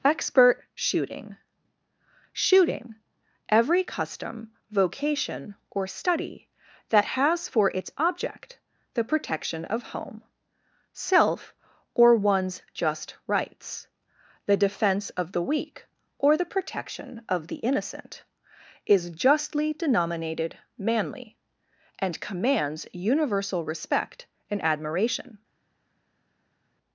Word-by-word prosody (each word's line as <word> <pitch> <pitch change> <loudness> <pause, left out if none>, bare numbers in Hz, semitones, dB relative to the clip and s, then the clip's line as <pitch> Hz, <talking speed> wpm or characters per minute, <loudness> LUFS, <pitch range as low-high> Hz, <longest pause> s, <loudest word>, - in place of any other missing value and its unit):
EXPERT 265 -4 +5
SHOOTING - - -2 1.0
SHOOTING. 335 - +4 0.5
Every 265 +13 +5
custom, 225 -9 -6 0.2
vocation, 215 - -1 0.2
or 195 -1 -2
study 345 - -3 0.4
that 210 -2 +6
has 310 +6 +2
for 210 -4 +3
its 185 - -5
object 360 +9 -2 0.4
the 230 - +2
protection 165 - -2
of 225 +5 -4
home, 220 +1 -9 0.7
self, 375 - +2 0.4
or 240 0 +8
one's 195 -4 +1
just 155 -2 -3
rights, - - -3 0.6
the 200 0 +5
defense 200 0 +1
of 180 0 -4
the 175 - +1
weak 300 - -3 0.3
or 290 +2 +5
the 355 +3 0
protection 290 -9 -6
of 180 -4 0
the - - -7
innocent, 270 +5 -3 0.6
is 180 -4 +4
justly 295 - +2
denominated 170 - -1 0.2
"manly," 225 +3 -2 0.6
and 190 -4 -2
commands 180 - -1
universal 200 - 0
respect 165 - -3 0.2
and 205 -2 -3
admiration. 170 +10 -1
220 Hz, 95 wpm, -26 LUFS, 185-285 Hz, 1.0 s, or